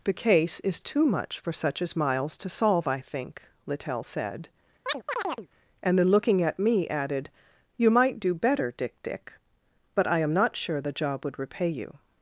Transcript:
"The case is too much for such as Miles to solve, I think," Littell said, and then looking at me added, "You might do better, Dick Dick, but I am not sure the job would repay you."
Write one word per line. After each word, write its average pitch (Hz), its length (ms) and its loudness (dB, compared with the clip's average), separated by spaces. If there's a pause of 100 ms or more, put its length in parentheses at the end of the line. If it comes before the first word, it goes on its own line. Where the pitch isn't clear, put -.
"The 190 100 0
case 170 480 2
is 190 200 -2
too 294 240 0
much 180 340 0
for 165 140 -6
such - 260 -4
as 175 160 -4
Miles 139 440 0
to 190 100 -8
solve, 190 380 2
I 135 120 0
think," 131 440 -8 (240)
Littell 143 360 -4
said, 120 460 -6 (1400)
and 185 160 4
then 180 100 4
looking 202 340 4
at 160 160 0
me 208 300 2
added, 143 400 -4 (480)
"You 226 140 6
might 254 280 4
do 180 140 0
better, 175 380 2
Dick - 320 -6
Dick, - 320 -8 (600)
but 196 120 2
I 165 140 2
am 156 120 2
not 196 240 2
sure 151 240 -2
the 143 100 -2
job 139 360 -2
would 135 120 -6
repay 139 300 -4
you." 147 300 -6 (240)